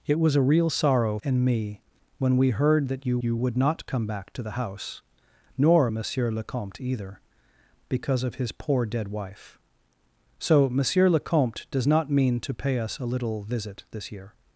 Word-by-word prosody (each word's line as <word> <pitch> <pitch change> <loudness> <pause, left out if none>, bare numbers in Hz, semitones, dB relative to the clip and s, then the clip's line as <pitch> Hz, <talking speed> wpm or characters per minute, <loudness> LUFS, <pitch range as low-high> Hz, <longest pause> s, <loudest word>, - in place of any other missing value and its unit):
It 145 +2 +2
was 160 -3 +3
a 140 - +5
real 160 +5 +4
sorrow 125 -9 +2
and 130 -3 +1
me 110 -5 -1 0.4
when 130 -1 +2
we 130 0 +4
heard 145 +3 +3
that 135 0 -5
you 125 0 +1
you 115 0 0
would 125 +1 -2
not 145 +5 +1
come 120 -5 -2
back 100 -2 -7
to 125 - -7
the 110 - -7
house... 110 -5 -6 0.6
nor 150 -3 +5
Monsieur 115 +2 -2
le 110 0 -4
Comte 105 -4 -7
either, 110 -7 -6 0.7
because 130 0 -1
of 125 -1 -3
his 125 -4 -3
poor 130 -6 -1
dead 110 -1 -4
wife. 100 -1 -10 0.8
So 140 -4 +4
Monsieur 140 +9 +3
le 160 -3 +4
Comte 135 -9 0
does 135 -2 -1
not 155 0 +3
mean 130 -4 +2
to 135 - -5
pay 135 -3 -2
us 115 +4 -4
a 125 - -4
little 120 -4 -3
visit 105 -2 -6
this 110 -1 -9
year?" 100 0 -13
125 Hz, 190 wpm, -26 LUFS, 110-140 Hz, 0.8 s, a